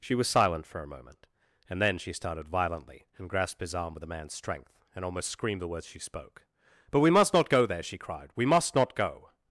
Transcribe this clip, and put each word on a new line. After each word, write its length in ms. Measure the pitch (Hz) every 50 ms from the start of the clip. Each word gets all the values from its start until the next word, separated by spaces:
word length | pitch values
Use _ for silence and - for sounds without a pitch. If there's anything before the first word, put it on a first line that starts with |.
She 140 | - - 127
was 120 | 120 120
silent 380 | - - 123 107 92 85 80 -
for 160 | - - 87
a 60 | 76
moment, 400 | 71 71 65 62 60 - _ _ _ _ _ _ _ _ _ _ _
and 120 | 92 92
then 160 | 101 104 92
she 140 | 87 - -
started 360 | 87 - - 90 82 80 78
violently 580 | 78 85 90 90 85 85 82 64 - - - _ _ _
and 120 | - 95 90
grasped 320 | - 95 92 - - _
his 140 | 95 85 90
arm 180 | 90 85 82 80
with 100 | 78 80
a 40 |
man's 260 | 80 85 80 78 73 -
strength, 400 | - - - 87 71 62 _ _ _ _ _ _
and 100 | 92 90
almost 240 | 90 90 90 87 -
screamed 320 | - - - 113 104 92
the 60 | 90
words 180 | 85 85 82 -
she 140 | - - 98
spoke. 460 | - - - 82 - - _ - _ _ _ _ _ _ _ _ _ _
"But 100 | - 143
we 100 | 147 160
must 240 | 170 202 202 - -
not 160 | 175 156 -
go 160 | 143 127 123
there!" 180 | 101 90 85 82
she 140 | - -
cried. 340 | - - - 82 76 71 73 _
"We 100 | - 120
must 300 | 135 160 170 - - -
not 200 | 139 127 - -
go!" 360 | - 104 85 67 - - _ _ _ _ _